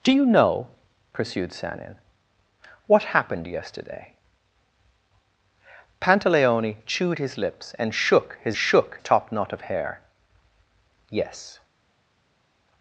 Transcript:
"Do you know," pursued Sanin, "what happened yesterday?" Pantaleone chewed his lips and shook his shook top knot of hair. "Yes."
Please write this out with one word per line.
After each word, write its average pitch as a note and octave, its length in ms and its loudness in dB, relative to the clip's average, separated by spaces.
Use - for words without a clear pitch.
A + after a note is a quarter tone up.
"Do C4 80 4
you C4+ 140 4
know," B2 440 4
pursued F#2 400 -4
Sanin, - 420 -12
"what - 260 4
happened F#2 320 0
yesterday?" - 680 -12
Pantaleone C3 760 2
chewed F3 320 -2
his C3+ 180 -6
lips - 400 -6
and A2 160 -2
shook - 480 0
his A2 160 -2
shook - 460 0
top - 340 0
knot G#2 220 -4
of F#2+ 80 -10
hair. E2+ 400 -6
"Yes." - 500 -8